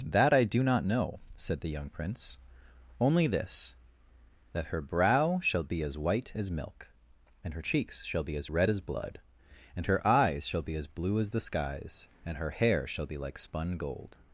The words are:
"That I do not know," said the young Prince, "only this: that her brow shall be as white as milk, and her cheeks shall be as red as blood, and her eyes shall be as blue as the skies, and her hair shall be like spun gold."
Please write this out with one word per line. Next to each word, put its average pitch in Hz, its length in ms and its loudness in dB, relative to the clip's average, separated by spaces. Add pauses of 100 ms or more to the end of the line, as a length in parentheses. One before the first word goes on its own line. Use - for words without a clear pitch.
"That 139 280 6
I 131 120 8
do 117 180 2
not 127 200 4
know," 104 360 0 (160)
said - 260 -2
the 82 80 -4
young 73 200 -4
Prince, - 480 -6 (640)
"only 156 280 4
this: - 480 0 (800)
that 82 140 -2
her 80 140 -2
brow 120 600 4
shall 87 220 0
be 80 200 -2
as 71 140 -4
white 90 380 0
as 101 140 -2
milk, - 400 -6 (540)
and 80 100 -4
her 80 80 -6
cheeks - 460 -2
shall 82 180 -2
be 76 120 -4
as 73 140 -6
red 85 240 4
as 104 120 0
blood, - 380 -6 (580)
and 82 100 -4
her 98 200 2
eyes 107 400 2
shall 107 140 -2
be 80 140 -6
as 78 120 -4
blue 95 320 -2
as 104 120 -2
the 117 100 -2
skies, 71 680 -4 (180)
and 82 120 -6
her 78 140 -4
hair 90 360 2
shall - 180 -6
be 73 120 -10
like 69 220 -8
spun 82 380 -4
gold." 71 400 -8 (160)